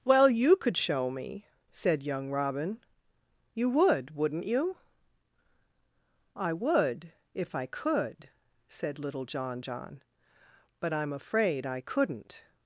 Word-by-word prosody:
"Well, 265 +1 +9
you 255 +10 +7
could 245 - -1
show 130 -2 +1
me," 135 +10 -9 0.3
said 165 -7 +1
young 135 -1 -4
Robin. 140 - -2 0.7
"You 240 +2 +1
would, 245 - +4
wouldn't 155 +4 -1
you?" 290 - 0 1.6
"I 170 -5 -1
would 195 - +1 0.2
if 175 -2 -5
I 130 0 -3
could," 300 - -2 0.4
said 145 -1 -6
Little 140 -2 -6
John 130 -2 -5
John; 125 -1 -9 0.8
"but 170 - -2
I'm 150 -2 -2
afraid 155 -3 0
I 130 -1 -5
couldn't." 275 - -2
155 Hz, 125 wpm, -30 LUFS, -, 1.6 s, Well